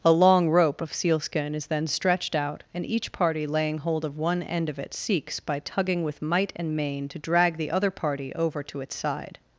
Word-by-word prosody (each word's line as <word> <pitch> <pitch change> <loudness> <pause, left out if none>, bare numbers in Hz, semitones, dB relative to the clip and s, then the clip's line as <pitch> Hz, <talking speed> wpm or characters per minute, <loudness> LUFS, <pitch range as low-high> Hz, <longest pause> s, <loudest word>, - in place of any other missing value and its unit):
A 165 - +8
long 180 0 +7
rope 165 -3 +4
of 165 - -5
sealskin 155 -3 0
is 150 -1 -5
then 155 -1 -1
stretched 180 +5 +1
out, 145 -1 -2
and 175 0 -4
each 230 0 -2
party 160 -4 +1
laying 155 +1 0
hold 160 0 -1
of 145 -1 -6
one 170 +3 0
end 165 -2 -2
of 145 - -7
it 140 - -8
seeks 185 - -1
by 145 -2 -3
tugging 185 +1 -1
with 150 -1 -5
might 175 +5 +1
and 165 -2 -3
main 140 -2 -3
to 155 - -9
drag 170 +1 +3
the 155 -2 -3
other 190 +4 +2
party 140 -6 -4
over 160 -3 -1
to 140 -1 -8
its 135 - -7
side. - - -4
160 Hz, 220 wpm, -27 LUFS, 150-175 Hz, -, A